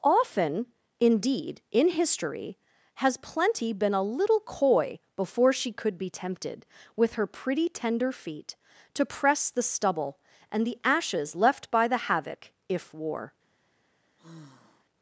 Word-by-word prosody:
Often 230 - +3 0.3
indeed, 235 +2 +2
in 255 +11 +5
history, 335 -2 -2 0.4
has 265 -2 +2
Plenty 330 - 0
been 205 -1 0
a 190 0 +2
little 400 - +2
coy 275 - +2 0.2
before 240 +7 +3
she 255 -1 -2
could 215 -3 -3
be 190 0 -6
tempted, 180 +1 -8 0.3
with 230 +1 +3
her 210 -3 -1
pretty 290 - -1
tender 240 -4 -1
feet, 165 -11 -11 0.4
to 280 - +2
press 285 +1 +2
the 245 - -2
stubble 165 - -1 0.3
and 220 +2 0
the 240 0 -5
ashes 255 - +1
left 230 +9 +3
by 230 0 +5
the 245 -1 -1
havoc - - -2 0.2
if 180 -5 -5
War. 155 0 -7
235 Hz, 130 wpm, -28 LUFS, 195-275 Hz, 0.4 s, in